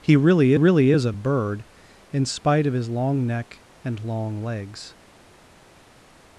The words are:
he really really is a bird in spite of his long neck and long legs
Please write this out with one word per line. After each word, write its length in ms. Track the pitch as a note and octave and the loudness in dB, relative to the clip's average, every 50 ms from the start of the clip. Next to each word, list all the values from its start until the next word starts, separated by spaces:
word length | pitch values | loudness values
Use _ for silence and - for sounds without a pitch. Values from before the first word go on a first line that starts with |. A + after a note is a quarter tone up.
| - | 4
he 120 | - D3+ | 4 4
really 380 | C#3 C#3 E3 F#3 E3+ C#3 B2+ C#3 | 4 6 4 4 4 4 4 4
really 380 | D3+ D3+ F3+ F#3 D#3 C3 C3 | 4 4 4 4 4 4 4
is 120 | D#3 D3+ B2 | 4 2 2
a 100 | A#2+ G#2+ | -2 -4
bird 500 | G2+ G#2 C3 C#3+ C3 A2 G#2 G#2 G#2 - - - - - - - - - _ | -4 -4 -2 -2 -2 -2 -4 -6 -8 -10 -18 -20 -20 -20 -20 -20 -20 -16 _
in 160 | - C#3 C3+ | -4 -4 -4
spite 400 | - - - - D3 D3 D#3 D3+ | -4 -6 -4 0 0 0 2 0
of 80 | C#3+ B2 | 0 -2
his 140 | B2 A#2+ A2+ | -4 -6 -4
long 380 | A#2 A#2+ B2+ C3+ C#3 C#3 B2 | -4 -4 -2 -2 -2 -2 -2
neck 360 | A#2 A#2 A#2 A#2+ _ - - - _ - - - | -2 -4 -6 -8 _ -18 -20 -20 _ -20 -12 -10
and 180 | C3 A#2 G#2+ | -8 -8 -8
long 400 | G#2+ A2+ A2+ A2 A2 A2 G#2+ G#2 | -8 -8 -6 -6 -6 -6 -8 -8
legs 540 | G#2+ A#2 A#2 G#2 G2+ G2 G#2 - - - - - - - _ - - _ _ _ - _ - _ _ _ _ - _ _ _ - _ _ _ _ _ _ _ | -8 -8 -8 -8 -10 -12 -16 -18 -20 -20 -20 -20 -20 -20 _ -20 -20 _ _ _ -20 _ -20 _ _ _ _ -20 _ _ _ -20 _ _ _ _ _ _ _